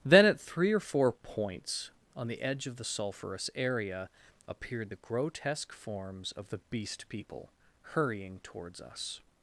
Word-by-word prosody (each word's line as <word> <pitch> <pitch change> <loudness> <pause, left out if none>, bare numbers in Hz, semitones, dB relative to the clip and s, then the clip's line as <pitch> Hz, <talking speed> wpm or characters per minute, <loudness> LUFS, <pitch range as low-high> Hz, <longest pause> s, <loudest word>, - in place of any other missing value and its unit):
Then 190 +9 +14
at 210 - +7
three 180 +4 +2
or 215 - +6
four 140 -8 +4
points 105 -5 -4 0.2
on 120 - -4
the 115 - -5
edge 135 +1 -1
of 130 -3 -7
the 115 - -10
sulphurous 100 -3 -3
area 105 -8 -1 0.4
appeared 115 -4 -6
the 100 - -10
grotesque 140 - -2
forms 95 -3 -7
of 105 -1 -11
the 110 - -6
Beast 110 -5 -5
People - - -10 0.4
hurrying 100 -11 0
towards 85 +1 -12
us. - - -7
115 Hz, 155 wpm, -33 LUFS, 95-135 Hz, 0.4 s, Then